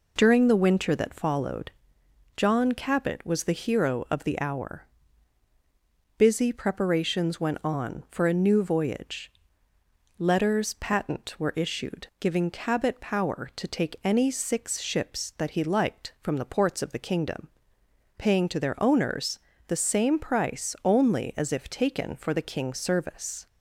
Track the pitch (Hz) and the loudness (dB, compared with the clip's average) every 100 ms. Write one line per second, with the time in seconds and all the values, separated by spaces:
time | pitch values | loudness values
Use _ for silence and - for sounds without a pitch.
0 | _ - 220 240 247 208 185 185 - 143 | _ 4 6 8 6 6 6 4 2 0
1 | - - 160 143 127 58 - _ _ _ | -2 -4 -2 -2 -2 -6 -10 _ _ _
2 | _ _ _ - 202 226 247 247 - 277 | _ _ _ 0 2 4 2 -2 -2 -2
3 | - - 165 165 - 175 - 226 147 123 | -2 -6 -4 -2 -2 -2 0 2 2 0
4 | - 151 - - 143 139 - - _ _ | -2 -2 -2 -2 -4 -6 -8 -12 _ _
5 | _ _ _ _ _ _ _ _ _ _ | _ _ _ _ _ _ _ _ _ _
6 | _ _ 220 220 247 - 208 - 185 165 | _ _ 4 4 -2 -2 -4 -2 0 2
7 | 165 185 170 170 160 - 156 147 120 - | 0 -2 -2 -2 -4 -2 -4 -4 -6 -8
8 | - - 170 175 196 208 180 160 151 - | -12 0 2 4 4 4 4 0 0 -4
9 | - - - _ _ _ _ _ _ _ | -10 -14 -14 _ _ _ _ _ _ _
10 | _ _ 175 180 208 214 214 - - 208 | _ _ 2 4 2 0 -2 -8 -2 -2
11 | - - - - 156 - 170 - - - | -2 -8 -8 -4 -4 -2 -4 -4 -8 -10
12 | - _ 190 175 175 - - 233 247 - | -18 _ -2 0 -2 -4 -2 0 0 -2
13 | - 208 175 - - - - - 165 - | -4 -2 -2 -4 -10 -10 -10 -4 -4 -2
14 | 190 226 262 254 - 233 - - - 165 | 0 2 2 -2 -4 -4 -4 -8 -2 -4
15 | - - - - 151 170 156 208 160 - | -4 -6 -8 -6 -4 -2 0 0 0 -4
16 | - _ - 147 123 - 190 - 143 - | -18 _ -4 -4 -2 0 0 0 -6 -8
17 | - 175 160 - - _ _ _ _ _ | -2 -2 -2 -6 -12 _ _ _ _ _
18 | _ - 214 190 180 160 139 - 233 285 | _ -4 2 2 2 0 -2 0 4 4
19 | 135 - - - _ _ - 170 - 208 | 2 -2 -6 -8 _ _ -6 -2 0 2
20 | 240 311 - 240 151 - - - 185 226 | 2 0 0 -2 -2 -4 -10 -2 2 4
21 | 269 143 - - 151 139 - - 269 - | 4 2 -2 -4 -2 -4 -6 -2 -2 -2
22 | - 143 - 160 - - 131 127 - 180 | -6 -6 -2 -4 -4 -6 -4 -4 -2 -2
23 | 165 - - - - _ | -2 -10 -12 -12 -16 _